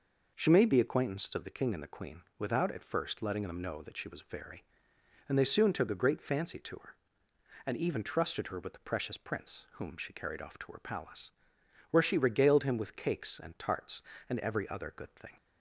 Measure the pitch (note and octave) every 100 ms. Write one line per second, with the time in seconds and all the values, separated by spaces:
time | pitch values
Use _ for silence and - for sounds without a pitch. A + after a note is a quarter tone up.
0 | _ _ _ - - E3+ A3+ C3 A2+ -
1 | B2 G2 - F2+ F2+ - C3 E2+ C#2+ -
2 | D#2+ D#2+ _ _ G#2 A#2 F#3+ - - F#2
3 | D2+ - G#2+ G#2 G2 F2 F2+ D2+ D#2 -
4 | - D#2+ - F2 - F2 _ _ _ _
5 | _ _ - C3+ C3+ - A3 - A#2 F#2+
6 | B2+ D3+ - C#3+ E3+ D#2+ - - - -
7 | _ _ _ _ _ - - B2 E3+ C3
8 | G2+ - A#2 - - F#2 F2 - - A2
9 | - - - - - - - - F2+ -
10 | - - D#2 D#2+ D#2 - - - - F#2+
11 | D#2+ - - _ _ _ _ _ _ E3
12 | - E3+ B2+ A2 C#3 D3 C3+ A#2+ G#2 -
13 | - G#2 - - E2 - - F2+ - -
14 | - - - B2 A2 G#2+ F#2+ F#2 D2+ -
15 | D2 _ - - _ _